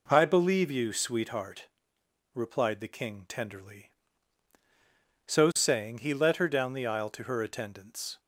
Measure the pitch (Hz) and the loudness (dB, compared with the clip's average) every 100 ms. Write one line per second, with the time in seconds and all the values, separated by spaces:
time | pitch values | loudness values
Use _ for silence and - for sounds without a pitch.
0 | - 143 160 180 175 190 170 131 117 98 | 8 6 8 4 4 2 0 0 -2 -2
1 | - 117 110 110 95 - - _ _ _ | -2 -2 -2 -6 -8 -14 -20 _ _ _
2 | _ _ _ 123 113 - 117 104 110 - | _ _ _ -6 -4 0 0 0 -10 -8
3 | 120 101 95 - 107 98 98 104 - _ | -8 -8 -12 -8 -8 -10 -16 -20 -20 _
4 | _ _ _ _ _ _ _ _ _ _ | _ _ _ _ _ _ _ _ _ _
5 | _ _ - - 156 - - 120 107 117 | _ _ -2 4 4 4 2 2 -2 -6
6 | 143 139 156 160 175 139 127 135 120 110 | -4 2 2 2 0 0 -2 -4 -2 -2
7 | 107 - 117 123 107 - 104 98 98 - | -4 -8 -6 -4 -4 -6 -10 -12 -16 -12
8 | - - | -12 -12